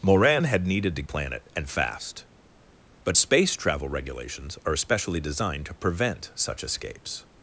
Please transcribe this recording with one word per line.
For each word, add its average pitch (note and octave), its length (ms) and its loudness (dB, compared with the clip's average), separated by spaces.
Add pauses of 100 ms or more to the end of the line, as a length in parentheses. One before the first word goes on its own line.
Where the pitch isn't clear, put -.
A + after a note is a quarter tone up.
Moran A#2 420 6
had G2 200 2
needed F#2+ 300 2
to C#2+ 120 -4
planet, C2+ 480 -6
and D2 140 -4
fast. - 560 -4 (800)
But F2+ 120 2
space F3+ 380 4
travel D2 340 -2
regulations C2+ 760 -8
are D#2+ 80 2
especially F2+ 460 0
designed D2+ 460 -4
to - 100 -12
prevent F#2+ 580 -2
such - 300 -4
escapes. - 640 -10 (160)